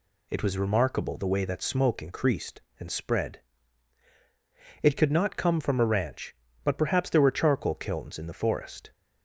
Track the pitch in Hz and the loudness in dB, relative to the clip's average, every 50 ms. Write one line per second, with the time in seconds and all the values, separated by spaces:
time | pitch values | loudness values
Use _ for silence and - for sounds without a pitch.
0 | _ _ _ _ _ _ - - - 101 92 95 98 98 104 113 127 131 - 107 | _ _ _ _ _ _ -6 -2 -2 -2 0 0 0 2 2 2 2 2 0 -2
1 | 80 - - - 98 92 95 98 95 92 92 - - - - 131 135 127 107 - | -2 -2 -4 -4 -2 0 0 0 0 -2 -4 -4 -4 -4 0 2 0 0 0 -2
2 | - 87 - - - 135 110 80 - - _ - _ _ _ _ 90 87 - - | -10 -12 -8 0 0 0 0 0 -4 -12 _ -16 _ _ _ _ -8 -6 -6 -8
3 | - - 117 101 80 67 - - _ _ _ _ _ _ _ _ _ _ _ _ | -2 -2 -2 -2 -2 -4 -8 -16 _ _ _ _ _ _ _ _ _ _ _ _
4 | _ _ _ _ _ _ _ _ _ _ _ _ - - - - - 151 139 - | _ _ _ _ _ _ _ _ _ _ _ _ -20 -20 -12 2 2 2 4 4
5 | 160 139 147 165 196 202 - - - 175 170 160 - - 131 127 120 110 110 98 | 2 2 4 0 0 0 -4 0 2 2 2 2 0 0 2 2 2 2 2 0
6 | 87 73 - - - - _ _ _ _ _ _ _ 143 135 - 156 143 190 180 | 0 -4 -8 -12 -14 -16 _ _ _ _ _ _ _ -4 0 0 0 2 2 0
7 | 175 - - 160 139 135 - - - 151 143 - - - 78 - - - 90 80 | 0 2 4 4 4 4 4 4 2 2 2 2 0 -4 -4 -2 -4 -4 -4 -4
8 | 60 - - - 80 82 80 - - 113 98 - - - - - - - _ _ | -6 -8 -10 -10 -10 -10 -6 -2 0 0 0 -2 -6 -12 -16 -16 -18 -20 _ _
9 | _ _ _ _ | _ _ _ _